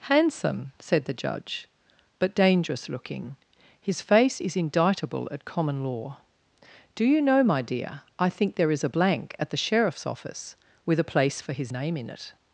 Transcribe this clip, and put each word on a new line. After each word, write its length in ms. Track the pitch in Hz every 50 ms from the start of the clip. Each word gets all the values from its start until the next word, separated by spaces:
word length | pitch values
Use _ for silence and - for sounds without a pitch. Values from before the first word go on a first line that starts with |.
"Handsome," 720 | - - 277 302 330 320 - - - 143 135 123 131 135 _ _
said 260 | - - - 156 135
the 80 | - 135
Judge, 540 | - - - - - - - - - - _ _ _ _ _ _ _ _ _ _ _
"but 160 | 185 190 -
dangerous 540 | - 190 190 185 180 160 - 135 - - -
looking. 480 | 139 127 _ - 131 131 127 - 139 _ _ _ _ _ _ - _ _
His 200 | _ 196 180 -
face 400 | - - 208 220 247 269 - -
is 160 | - 190 -
indictable 680 | 185 170 151 - 170 165 185 196 - - 123 - 127 123 -
at 140 | 147 147 _
common 380 | - - 175 160 147 139 139 135
law. 340 | 135 123 113 113 139 135 - _ _ _ _ _ _ _ _ - - - - _ _ _
Do 120 | - 220
you 160 | 254 294 311
know, 220 | 294 269 262 269 269
my 180 | 220 156 135
dear, 400 | 123 - 127 120 - - - 147 _ _ _ -
I 100 | 180 185
think 260 | - - - - -
there 160 | - 170 156
is 120 | 156 139 -
a 60 |
blank 500 | 131 - 160 175 196 170 117 - - - -
at 120 | 151 -
the 60 | -
Sheriff's 500 | 143 - - 220 226 233 180 131 - -
office, 500 | 127 117 - - - - - - - - _ _ _ _ _ _
with 120 | 180 165 156
a 60 | 160
place 360 | - - 156 135 139 - -
for 120 | - -
his 220 | 139 131 135 117
name 260 | 127 127 139 160 170
in 140 | 143 117 117
it?" 240 | - - - - - _ _ _